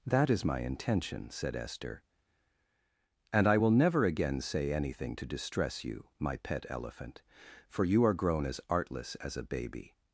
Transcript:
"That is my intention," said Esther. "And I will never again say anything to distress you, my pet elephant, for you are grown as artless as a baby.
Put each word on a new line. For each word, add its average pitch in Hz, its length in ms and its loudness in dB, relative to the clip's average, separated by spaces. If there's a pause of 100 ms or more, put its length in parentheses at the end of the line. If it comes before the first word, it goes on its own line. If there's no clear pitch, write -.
"That 135 240 4
is 117 140 2
my 69 160 0
intention," 62 680 -2
said 64 260 -6
Esther. 58 480 -10 (1300)
"And 104 160 6
I 107 100 6
will 110 140 6
never 143 360 6
again 78 360 0
say 71 300 -2
anything 65 460 -4
to - 80 -8
distress 69 580 -6
you, 53 240 -8 (100)
my 69 200 -2
pet - 320 -6
elephant, 60 520 -10 (460)
for - 160 -2
you 104 200 4
are 107 100 4
grown 82 320 0
as 65 140 -6 (100)
artless 65 460 -2
as - 200 -8
a 65 80 -6
baby. 60 520 -8 (180)